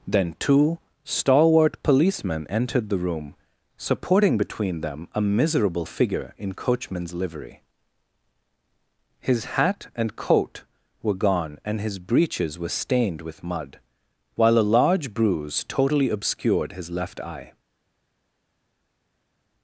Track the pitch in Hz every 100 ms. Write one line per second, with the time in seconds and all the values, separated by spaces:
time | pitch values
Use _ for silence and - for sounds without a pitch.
0 | - 104 87 80 - 139 147 170 _ _
1 | - - - 131 165 160 156 - - 135
2 | 180 - 92 80 76 110 123 123 107 98
3 | 90 82 73 - _ _ _ _ - -
4 | - 190 202 110 101 - 101 82 80 71
5 | 85 107 104 104 160 151 101 85 80 -
6 | 120 87 67 - 101 92 - 123 - 90
7 | 87 87 92 80 60 - _ _ _ _
8 | _ _ _ _ _ _ _ _ _ _
9 | _ _ - 120 - - 151 202 - -
10 | 113 - - 147 78 - _ _ _ _
11 | 110 95 104 92 80 76 104 107 107 98
12 | 90 127 170 - 82 82 82 - - 127
13 | 110 80 80 - 87 85 71 - _ _
14 | _ _ _ - 113 117 107 113 147 185
15 | 139 104 110 82 76 - - - 139 151
16 | 135 107 - - 120 92 78 95 85 87
17 | 87 - 82 76 64 _ _ _ _ _
18 | _ _ _ _ _ _ _ _ _ _
19 | _ _ _ _ _ _